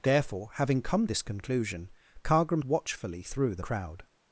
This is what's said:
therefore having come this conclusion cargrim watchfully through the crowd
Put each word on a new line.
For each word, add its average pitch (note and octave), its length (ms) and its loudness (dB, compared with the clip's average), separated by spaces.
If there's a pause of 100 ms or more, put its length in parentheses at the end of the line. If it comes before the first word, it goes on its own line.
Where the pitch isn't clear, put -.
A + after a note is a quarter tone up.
therefore C3 500 2
having C3+ 280 2
come G#3+ 260 2
this - 160 0
conclusion G2+ 680 -2 (320)
cargrim D#3+ 420 4
watchfully G#2+ 580 -2
through B2+ 340 0
the F2+ 80 -6
crowd F2+ 460 -6 (280)